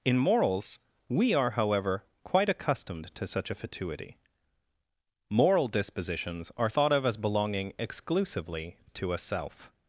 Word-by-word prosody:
In 125 -1 +4
morals 125 - +3 0.3
we 230 +3 +4
are 130 -3 +3
however 100 -3 +1 0.2
quite 195 +3 +3
accustomed 110 - -2
to - - -5
such - - -3
a - - -4
fatuity. - - -8 1.1
Moral 130 - +5
dispositions 90 -5 -3
are 115 -2 +1
thought 145 +4 +4
of 140 -2 +3
as 120 -4 +1
belonging 105 -2 -1
exclusively 100 - -3 0.2
to 95 -2 -3
a 85 - -1
self. - - -4
105 Hz, 135 wpm, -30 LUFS, 95-140 Hz, 1.1 s, Moral